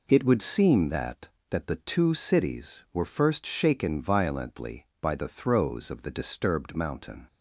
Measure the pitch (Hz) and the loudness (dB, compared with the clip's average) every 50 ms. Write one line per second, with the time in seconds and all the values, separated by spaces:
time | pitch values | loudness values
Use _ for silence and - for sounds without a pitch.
0 | _ - 135 135 139 127 127 107 - - - - 202 185 143 98 82 71 78 73 | _ 6 4 6 6 6 4 4 2 -2 2 4 6 6 6 6 4 2 0 -2
1 | 62 62 62 _ - - _ _ _ _ - 85 - - 80 - _ - - 175 | -4 -4 -8 _ -18 -20 _ _ _ _ -6 -4 -2 -4 -6 -6 _ -4 0 0
2 | 170 165 160 - - - 190 165 98 71 62 58 60 - - - _ _ _ 90 | 2 2 0 -2 -2 0 2 2 2 0 -6 -8 -12 -16 -18 -20 _ _ _ -4
3 | 85 - - - 147 156 151 - - - - - - 160 143 - - 85 78 71 | -4 -4 0 2 2 2 2 -2 -8 -10 -4 0 2 2 2 2 -2 -2 -2 -2
4 | 67 - 101 101 92 78 69 67 62 58 _ - 58 58 57 65 _ _ _ _ | 0 0 2 2 2 0 -2 -4 -6 -10 _ -10 -10 -10 -10 -12 _ _ _ _
5 | - 78 76 69 73 71 - - - 123 120 110 80 67 60 60 - - - - | -2 -2 -2 -2 -6 -8 -8 -6 -2 2 2 2 2 0 -2 -8 -8 -10 -12 -10
6 | - - - - - - - - - 98 85 76 69 - - 82 82 78 69 - | -10 -8 -8 -6 -8 -8 -6 -2 -2 0 0 -2 -4 -6 -6 -4 -4 -4 -6 -8
7 | - - 53 - 60 _ _ _ | -12 -14 -16 -16 -18 _ _ _